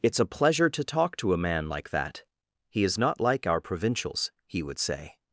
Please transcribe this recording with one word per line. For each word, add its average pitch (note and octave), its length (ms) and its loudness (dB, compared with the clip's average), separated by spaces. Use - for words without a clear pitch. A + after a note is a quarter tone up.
"It's A#2 160 2
a A#2 60 6
pleasure D#3 440 2
to C#3+ 140 -4
talk D#3+ 340 0
to F#2+ 160 2
a F2 40 4
man E2+ 320 0
like D2 240 -8
that; D2 320 -4
he G#2 140 2
is F#2 120 0
not B2 220 0
like B2+ 280 0
our E2 120 2
provincials," - 720 -2
he F2 160 -4
would C#2 160 -8
say. D2+ 380 -6